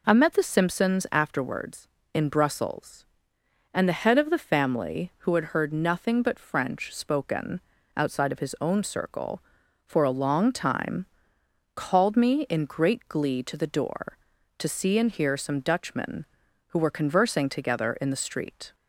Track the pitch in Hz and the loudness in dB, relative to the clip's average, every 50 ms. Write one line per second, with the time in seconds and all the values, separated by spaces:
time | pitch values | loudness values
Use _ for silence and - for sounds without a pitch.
0 | _ - 214 240 294 330 - - 370 - - - 185 175 - - 196 185 190 185 | _ 6 6 8 6 6 4 2 0 2 2 2 2 2 2 0 0 2 2 -2
1 | - - - 151 151 - - 147 127 127 95 - - - - - - _ _ _ | -2 0 0 0 0 0 -2 -6 -4 -4 -6 -8 -8 -10 -14 -20 -20 _ _ _
2 | _ _ - 156 156 143 - 151 151 147 - - 110 - - - _ - - - | _ _ -2 0 0 2 2 2 2 2 0 -4 -6 -6 -6 -10 _ -20 -20 -20
3 | _ _ _ _ _ _ _ _ _ _ _ _ _ _ - 180 190 180 165 - | _ _ _ _ _ _ _ _ _ _ _ _ _ _ 0 2 2 2 0 2
4 | - 220 240 285 294 302 339 320 - _ 160 147 139 131 123 117 90 80 80 - | 4 6 6 6 4 2 -2 -2 0 _ 2 2 2 2 0 -2 -4 -4 -4 -6
5 | 180 175 _ _ - 190 175 170 160 - - 165 156 147 156 156 160 170 175 175 | -6 -8 _ _ -2 0 0 0 0 0 -2 -2 -2 0 -2 -2 0 0 -2 0
6 | - 233 233 240 240 240 - - - - - 143 131 - - - - - - - | -2 0 0 2 0 0 -4 -4 -10 -4 -2 -2 -2 -2 -6 -8 -10 -12 -12 -14
7 | - - 151 143 139 - - 76 - - - 185 _ _ _ _ _ _ _ - | -4 -2 -2 -2 -2 -4 -6 -6 -4 -8 -10 -10 _ _ _ _ _ _ _ -4
8 | 151 147 - - 143 139 - - 143 135 - - 139 160 190 208 190 - - - | -2 -2 0 0 0 0 0 -4 -6 -8 -6 -4 -2 0 0 0 -2 -4 -6 -8
9 | - - - - - - - - _ _ _ _ _ _ _ _ _ _ - 165 | -8 -6 -8 -8 -8 -8 -8 -10 _ _ _ _ _ _ _ _ _ _ 0 2
10 | 147 131 131 135 135 135 143 160 202 254 254 - - 139 - - 50 - - - | 2 2 0 0 0 0 2 2 2 0 0 0 -2 0 0 0 -4 -4 -6 -6
11 | 190 _ _ _ _ _ _ _ _ _ _ _ _ _ _ - - - - 185 | -8 _ _ _ _ _ _ _ _ _ _ _ _ _ _ -14 -4 2 4 4
12 | 185 208 214 240 240 247 262 302 294 _ 170 160 151 - - - 156 185 233 - | 4 6 4 4 4 4 2 0 0 _ -2 -2 -2 -4 0 2 2 2 2 0
13 | _ _ - 156 147 139 131 127 123 - - 151 165 151 - 151 131 - - - | _ _ -2 0 0 0 0 -2 -4 -6 -6 -6 -6 -2 -2 -2 -2 -2 -6 -8
14 | - - - _ _ _ _ _ _ _ _ _ - 156 - - - 190 196 220 | -10 -12 -12 _ _ _ _ _ _ _ _ _ -6 -6 -4 -2 0 0 2 2
15 | 233 233 - - 156 139 139 143 - - 147 139 - - 165 - - - - 127 | 2 0 0 0 0 0 0 -2 -4 -4 -4 -2 0 0 0 0 -2 -6 -6 -6
16 | - - 80 - 151 _ _ _ _ _ _ _ _ _ - 170 160 151 - - | -6 -6 -8 -12 -12 _ _ _ _ _ _ _ _ _ -2 0 0 0 0 0
17 | 156 143 147 185 233 226 - 160 139 135 - 147 135 123 123 117 110 113 - - | -2 2 4 2 2 2 0 -2 -2 -2 -4 -4 -2 -2 -2 0 -2 -4 -2 -2
18 | 139 139 135 - - - - - - - _ _ - - _ _ _ | -4 -4 -4 -4 -6 -8 -6 -8 -8 -8 _ _ -20 -20 _ _ _